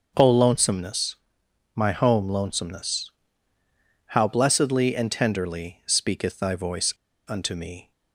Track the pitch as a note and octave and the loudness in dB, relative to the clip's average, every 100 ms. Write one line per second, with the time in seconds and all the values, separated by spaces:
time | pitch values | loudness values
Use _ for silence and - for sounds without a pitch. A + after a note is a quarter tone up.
0 | _ - C3 A#2+ B2 B2 - F#2+ F2 - | _ 6 6 8 4 4 0 -2 -6 -6
1 | - - _ _ _ _ _ - G#2+ F#2 | -8 -10 _ _ _ _ _ -2 0 2
2 | B2+ A2+ G2 G2 G2 - F2 F2 - - | 2 2 0 -2 -2 -6 -8 -10 -8 -8
3 | - _ _ _ _ _ _ _ _ _ | -10 _ _ _ _ _ _ _ _ _
4 | _ A#2+ G#2+ A#2+ C3+ - C3+ C3 B2+ B2 | _ 0 2 2 2 2 0 2 0 0
5 | A2+ - A#2 G2+ F2+ E2+ E2+ - - - | -4 0 0 0 -4 -6 -10 -14 -4 -2
6 | - F#2+ F#2 - F#2+ F2+ F2+ F2 - - | -2 -2 -4 -4 -4 -4 -6 -4 -6 -6
7 | _ _ - G#2 - F2 F2 F2+ _ _ | _ _ -10 -8 -6 -8 -10 -14 _ _
8 | _ | _